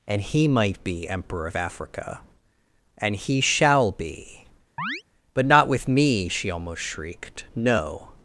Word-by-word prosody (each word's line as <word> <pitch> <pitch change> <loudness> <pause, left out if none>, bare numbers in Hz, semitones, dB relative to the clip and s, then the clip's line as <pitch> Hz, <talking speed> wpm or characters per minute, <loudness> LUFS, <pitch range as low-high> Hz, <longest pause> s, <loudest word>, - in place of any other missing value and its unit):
'And 100 0 -2
he 155 +10 +1
might 110 -9 +1
be 85 -3 -6
Emperor 90 0 -7
of - - -11
Africa.' - - -8 0.8
'And 105 -1 -1
he 135 +8 -2
shall 140 - +5
be; - - -13 0.9
but 130 0 +1
not' 145 +1 +8
with 130 -1 -2
me!' 130 -9 +3
she 100 +2 -3
almost 85 -1 -8
shrieked. - - -10
'No! 120 -1 -1
110 Hz, 140 wpm, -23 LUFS, 95-135 Hz, 0.9 s, not